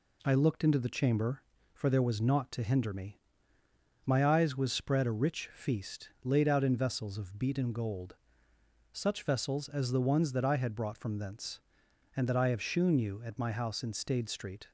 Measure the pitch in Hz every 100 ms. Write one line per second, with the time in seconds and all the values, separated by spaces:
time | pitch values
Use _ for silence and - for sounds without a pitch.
0 | _ _ 143 135 156 - 156 143 123 -
1 | 131 110 113 139 _ _ _ _ 139 131
2 | 123 107 117 139 120 - 107 135 117 95
3 | 98 - _ _ _ _ _ _ _ _
4 | - 131 143 160 165 131 131 - - 135
5 | 120 107 151 - - - - 110 95 -
6 | - _ 127 143 151 143 135 123 127 -
7 | 107 101 92 101 127 135 120 110 113 95
8 | 90 - _ _ _ _ _ _ _ -
9 | 196 - - 127 - 139 143 143 123 127
10 | 127 151 160 127 131 139 123 110 107 104
11 | 107 104 101 104 - - _ _ _ _
12 | _ - 123 123 127 113 - 175 180 147
13 | 107 98 120 110 117 110 117 - 120 107
14 | - 127 110 - 101 95 -